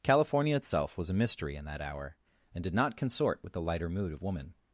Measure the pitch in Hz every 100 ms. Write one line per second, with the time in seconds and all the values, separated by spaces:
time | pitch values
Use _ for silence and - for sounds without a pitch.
0 | - 139 156 143 151 143 - 80 71 -
1 | 85 92 117 - 76 73 73 73 73 73
2 | 71 - _ _ _ 87 87 95 139 -
3 | 131 - 139 - 92 90 82 85 85 92
4 | 95 73 95 90 69 - _